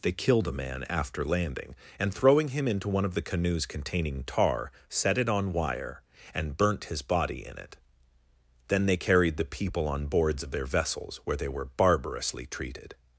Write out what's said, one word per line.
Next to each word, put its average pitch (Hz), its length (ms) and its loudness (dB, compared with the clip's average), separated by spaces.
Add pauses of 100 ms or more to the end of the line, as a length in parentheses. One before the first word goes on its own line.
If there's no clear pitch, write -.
They 92 100 0
killed 113 360 2
a 64 40 -2
man 65 380 -6
after 76 340 -2
landing, 78 520 -2 (240)
and 101 140 0
throwing 143 360 6
him 139 180 -2
into 101 220 0
one 98 160 2
of 92 80 -2
the 87 80 0
canoes 85 440 0
containing 73 580 -4
tar, 64 480 0 (180)
set - 280 0
it 120 120 0
on 101 240 0
wire, 65 480 -4 (320)
and 76 240 -4
burnt 104 280 2
his 76 160 -6
body 69 440 0
in - 120 -12
it. - 200 -16 (920)
Then 98 180 2
they 95 120 4
carried 87 400 4
the - 80 0
people 87 420 -2
on 71 200 -2
boards 78 360 2
of 65 100 -8
their 67 140 -4
vessels, - 580 -4
where 76 120 -2
they 71 120 -4
were 67 180 -4
barbarously 67 800 2
treated. - 500 -10 (240)